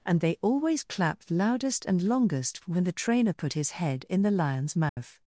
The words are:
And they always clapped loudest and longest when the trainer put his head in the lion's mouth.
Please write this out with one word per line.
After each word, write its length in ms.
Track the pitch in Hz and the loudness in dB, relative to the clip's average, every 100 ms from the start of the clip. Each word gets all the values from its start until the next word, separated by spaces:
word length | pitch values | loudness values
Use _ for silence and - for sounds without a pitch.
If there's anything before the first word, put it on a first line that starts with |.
And 140 | - 175 | 2 2
they 180 | 165 165 | 2 0
always 420 | 202 269 320 311 | 0 2 0 -2
clapped 460 | - - 165 - - | -4 0 0 -2 -2
loudest 560 | 170 208 247 269 254 | 0 2 0 -2 -4
and 160 | - 185 | 0 0
longest 680 | 185 254 226 139 127 - - | 2 2 2 0 -4 -8 -4
when 180 | 175 | -2
the 60 | 180 | -2
trainer 420 | - - 240 220 | -2 0 2 2
put 200 | 165 147 | 0 -4
his 180 | 151 147 | -2 -4
head 340 | - 165 131 - | -2 -2 -2 -2
in 140 | 202 | 0
the 80 | 208 | 2
lion's 440 | 202 147 135 147 | 2 0 0 -2
mouth. 460 | 170 156 - - - _ _ | 0 -2 -2 -14 -20 _ _